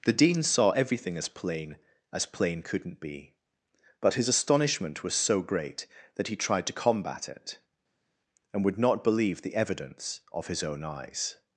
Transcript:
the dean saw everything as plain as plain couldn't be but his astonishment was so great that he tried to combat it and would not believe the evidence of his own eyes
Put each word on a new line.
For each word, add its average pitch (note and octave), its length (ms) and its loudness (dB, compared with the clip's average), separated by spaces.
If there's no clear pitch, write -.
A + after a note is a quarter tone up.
the A#2 80 6
dean E3 280 6
saw A2 300 4
everything A#2 480 0
as D2+ 100 -6
plain D#2+ 500 -6
as F2+ 140 -4
plain E2+ 360 -2
couldn't - 380 -6
be D2 340 -12
but G2+ 140 6
his A#2+ 140 2
astonishment C3+ 760 2
was F2+ 100 -4
so G2+ 280 2
great D#2+ 440 -4
that G2+ 120 -2
he A2 80 -4
tried F#2+ 320 0
to - 40 -4
combat F#2+ 600 -2
it - 300 -14
and G2+ 140 0
would G2 140 2
not A#2+ 240 4
believe A2 380 2
the - 140 -6
evidence D#2 680 -4
of - 160 -6
his E2+ 160 -4
own D2+ 200 -4
eyes - 540 -8